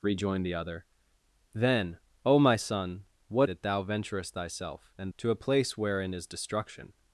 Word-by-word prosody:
Rejoined 95 -2 0
the 90 - -2
other, 85 0 -6 0.7
"Then, 110 -7 +2 0.3
O 140 +3 +8
my 130 -5 +8
son, 100 -3 -4 0.2
what 130 +6 +4
that 90 -6 -8
thou 100 -1 0
venturest 100 -3 -4
thyself - - -8
and 95 -1 -7
to 115 - -1
a 115 - +2
place 135 +1 +1
wherein 95 -3 -1
is 85 -1 -8
destruction?" - - -6
100 Hz, 160 wpm, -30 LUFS, 90-115 Hz, 0.7 s, O